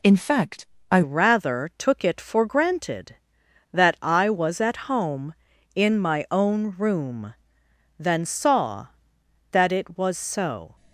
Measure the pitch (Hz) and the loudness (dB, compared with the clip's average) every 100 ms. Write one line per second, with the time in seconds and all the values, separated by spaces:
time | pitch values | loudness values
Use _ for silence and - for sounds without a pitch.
0 | 202 196 - 285 214 - - - _ 185 | 6 4 4 0 -2 -8 -20 -20 _ 2
1 | 143 147 208 233 143 123 151 _ - - | 2 2 4 2 0 -4 -6 _ -2 0
2 | 180 - - 220 220 277 339 359 - 104 | -2 -4 -2 -2 0 0 0 -2 -6 -10
3 | - - _ _ _ _ _ 175 180 - | -12 -20 _ _ _ _ _ 2 2 2
4 | - 170 202 196 160 170 220 - - 254 | 0 2 2 0 -2 -2 -4 -4 -4 -2
5 | 170 139 143 - _ _ _ 180 208 214 | -2 -4 -8 -14 _ _ _ 0 2 2
6 | 180 151 - 185 202 214 214 180 214 180 | 0 -2 -2 0 0 0 -4 -4 -2 -2
7 | 135 120 104 - _ _ _ _ _ _ | -4 -8 -10 -14 _ _ _ _ _ _
8 | 165 165 165 - 294 262 123 101 127 _ | -2 -2 -2 -2 2 2 0 -6 -14 _
9 | _ _ _ _ _ 185 180 185 - 175 | _ _ _ _ _ 0 2 0 -6 -4
10 | 185 175 - - 175 107 82 - _ | -4 -4 -8 -4 -4 -6 -12 -20 _